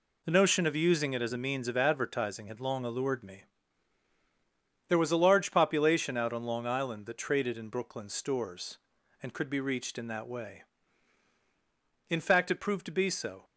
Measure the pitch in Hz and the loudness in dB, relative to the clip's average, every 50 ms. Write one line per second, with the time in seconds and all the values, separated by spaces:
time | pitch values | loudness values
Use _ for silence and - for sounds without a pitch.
0 | _ _ _ _ _ 165 160 190 196 185 - - 175 156 139 156 165 175 175 151 | _ _ _ _ _ 4 4 6 6 6 4 2 2 0 0 2 4 4 4 4
1 | 147 139 131 120 120 113 123 123 127 135 139 135 120 123 113 123 131 151 156 135 | 2 -2 0 -2 -2 -2 -2 -4 -4 -4 -4 -2 -4 0 0 2 4 2 2 2
2 | 123 - - 123 110 104 98 - 107 101 110 110 127 131 135 131 123 120 117 127 | -2 -2 -2 -2 -2 -2 -4 -8 -12 -12 -12 -6 -4 -4 -2 -2 -4 -4 -4 -2
3 | 131 135 135 120 113 95 95 95 - _ _ _ _ _ _ _ _ _ _ _ | -2 -2 -2 -4 -6 -16 -16 -18 -20 _ _ _ _ _ _ _ _ _ _ _
4 | _ _ _ _ _ _ _ _ _ _ _ _ _ _ _ _ _ _ 180 170 | _ _ _ _ _ _ _ _ _ _ _ _ _ _ _ _ _ _ 2 2
5 | 165 143 170 165 170 185 196 196 175 - - 180 160 - - 151 147 156 165 160 | 4 2 2 4 6 6 6 6 4 2 2 2 2 4 2 2 4 4 4 2
6 | - - 127 120 117 117 117 117 117 120 117 117 120 120 123 131 139 127 113 104 | 0 -2 -2 -2 -2 -2 -2 -4 -4 -2 -4 -2 -2 -2 -2 -2 -2 -4 -6 -10
7 | 101 113 113 - - - 143 139 131 123 113 113 113 110 101 123 120 _ - 120 | -10 -12 -10 -10 -2 0 0 2 2 0 -4 -4 -8 -6 -6 -6 -6 _ -10 -12
8 | 104 101 - - - 143 135 127 113 95 90 87 - - - _ _ _ _ _ | -12 -8 -10 -8 -4 -2 -2 -2 -2 -4 -6 -10 -12 -12 -12 _ _ _ _ _
9 | _ _ _ _ - 135 - - 156 131 143 139 135 139 131 123 - - - - | _ _ _ _ -12 -10 -6 -6 -6 -2 -2 -2 -2 -2 -2 -2 -4 -6 -8 -8
10 | 117 117 113 110 113 123 123 123 113 101 98 95 - _ _ _ _ _ _ _ | -8 -6 -6 -8 -6 -8 -8 -8 -8 -10 -14 -18 -20 _ _ _ _ _ _ _
11 | _ _ _ _ _ _ _ _ _ _ _ _ _ _ _ _ _ _ _ _ | _ _ _ _ _ _ _ _ _ _ _ _ _ _ _ _ _ _ _ _
12 | _ _ 170 165 - - 190 180 180 - 180 - - 202 208 185 - - 151 185 | _ _ -4 -2 4 4 4 4 6 2 -4 -2 0 -2 -2 -2 -4 -4 -2 0
13 | 190 190 - - - 107 92 95 - _ _ | 0 0 -2 -4 -6 -8 -8 -10 -18 _ _